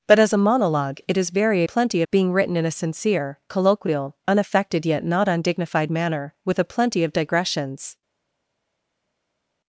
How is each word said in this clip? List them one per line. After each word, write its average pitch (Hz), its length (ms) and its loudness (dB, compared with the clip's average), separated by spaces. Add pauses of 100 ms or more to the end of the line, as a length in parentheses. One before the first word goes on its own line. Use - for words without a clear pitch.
But 214 120 6
as 220 140 4
a 214 40 2
monologue 175 680 0
it 185 100 0
is 185 120 -2
very 196 340 0
plenty, 202 480 0
being 190 220 2
written 180 240 0
in 165 100 0
a 165 40 0
sincere, 160 800 -4
colloquial, 156 680 0 (120)
unaffected 196 580 0
yet 156 180 0
not 180 240 0
undignified 170 640 -2
manner, 160 440 -4 (100)
with 185 140 -2
a 185 60 0
plenty 233 400 0
of 156 80 -4
digressions. 156 840 -4 (1800)